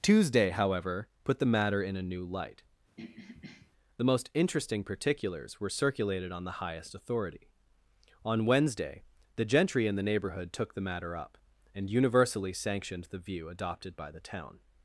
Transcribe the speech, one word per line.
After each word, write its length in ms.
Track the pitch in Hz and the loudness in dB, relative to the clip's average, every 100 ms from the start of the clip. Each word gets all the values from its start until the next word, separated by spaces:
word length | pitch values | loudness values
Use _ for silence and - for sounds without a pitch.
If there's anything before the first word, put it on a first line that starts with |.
"Tuesday, 480 | - 214 170 117 98 | 8 6 6 4 4
however, 600 | 87 98 90 90 90 - _ | 4 2 2 -2 -6 -8 _
put 140 | - 131 | -2 2
the 80 | |
matter 380 | 127 110 104 101 | 4 4 4 2
in 120 | 95 | 0
a 60 | 95 | -2
new 240 | 92 90 | -4 -4
light. 380 | 87 92 76 - _ _ _ - - - - - - - - _ _ - | -6 -6 -6 -12 _ _ _ -18 -16 -16 -20 -18 -18 -20 -20 _ _ 0
The 60 | |
most 260 | 123 127 - | 2 2 0
interesting 500 | 147 180 156 - 107 | 0 2 0 -2 -4
particulars 760 | 95 117 143 147 104 82 60 - | -4 -2 0 0 -2 -6 -12 -6
were 100 | 101 | -6
circulated 600 | - 139 135 101 95 90 | 0 0 0 -2 -2 -4
on 140 | 87 | -6
the 160 | 90 - | -8 -6
highest 340 | 90 82 - | -6 -8 -12
authority. 560 | 95 - 117 92 82 _ _ _ _ _ _ _ _ | -16 -6 -4 -4 -8 _ _ _ _ _ _ _ _
On 220 | 110 113 110 | -2 2 6
Wednesday, 560 | 131 151 113 76 - - _ _ | 6 4 0 -6 -8 -20 _ _
the 100 | - | -4
gentry 440 | 107 135 185 131 107 | 4 4 4 2 2
in 80 | 98 | 2
the 80 | |
neighborhood 480 | 101 104 95 92 87 | 2 0 0 -6 -8
took 240 | - 110 - | -6 -6 -4
the 60 | |
matter 340 | 95 87 85 85 | -4 -4 -6 -8
up, 220 | - _ _ _ _ | -10 _ _ _ _
and 160 | 98 98 | -8 0
universally 640 | 113 131 123 120 107 95 | 2 4 6 4 0 -4
sanctioned 520 | 90 110 101 - 90 87 | -4 -4 -4 -4 -10 -10
the 120 | 95 | -12
view 300 | 90 90 80 | -8 -8 -8
adopted 480 | 87 90 85 95 90 | -6 -6 -6 -12 -12
by 160 | 76 | -12
the 80 | 80 | -12
town. 400 | - 95 65 50 _ _ | -12 -12 -12 -18 _ _